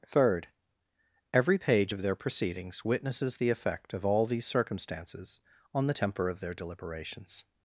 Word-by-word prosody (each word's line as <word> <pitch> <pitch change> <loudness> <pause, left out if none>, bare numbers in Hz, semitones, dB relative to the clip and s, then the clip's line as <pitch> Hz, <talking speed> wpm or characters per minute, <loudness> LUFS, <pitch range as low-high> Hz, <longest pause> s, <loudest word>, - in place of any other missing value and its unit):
Third. - - +4 0.9
Every 180 +10 +6
page 100 - +4
of 100 -2 -4
their 95 -1 +1
proceedings 90 +1 -2
witnesses 130 +2 +1
the 120 -1 +2
effect 120 - -3
of - - -6
all 105 +3 +4
these 120 0 0
circumstances 115 -6 -2 0.3
on 135 0 +2
the 145 - +2
temper 100 -7 0
of 90 0 -6
their 90 -2 -6
deliberations. 85 -2 -7
105 Hz, 150 wpm, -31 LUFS, 90-125 Hz, 0.9 s, Every